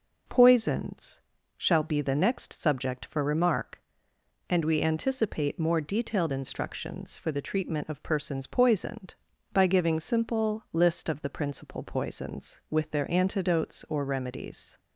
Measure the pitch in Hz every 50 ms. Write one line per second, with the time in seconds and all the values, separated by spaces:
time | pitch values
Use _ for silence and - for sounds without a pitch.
0 | _ _ _ _ _ _ - - 247 247 254 240 - 165 135 135 - - - -
1 | - - - - _ _ _ _ _ _ _ _ - - 175 156 156 156 156 147
2 | 139 139 135 147 170 220 262 - - - - - - 160 143 127 - 131 127 -
3 | - - - 156 139 143 147 160 170 175 143 127 - _ - _ _ _ _ _
4 | _ _ _ _ _ _ _ _ _ _ 180 170 151 156 160 151 160 160 156 156
5 | - 262 262 - 220 202 - - 147 143 - - 160 160 170 160 151 - 196 220
6 | 233 - - 196 170 151 135 135 135 - - - - - - - - - - -
7 | - - - - - 165 135 143 139 - - 190 190 - 160 151 - - 151 -
8 | - - 165 147 - - 143 135 135 - - - 247 254 226 175 - - - -
9 | 190 - - _ _ _ _ _ _ _ - 196 190 180 180 185 160 165 160 160
10 | - - 240 226 233 - 233 220 220 214 214 220 _ _ - 165 175 175 165 -
11 | - - 147 151 - 143 - - 151 143 139 - - - - - 135 - - 135
12 | 131 135 - - 135 - - - - - - - _ _ 156 156 151 - - 147
13 | 143 - 165 185 185 190 - 196 175 180 170 165 156 - - - - _ 160 147
14 | 139 135 139 131 127 127 123 - - - - - - - - _ _ _ _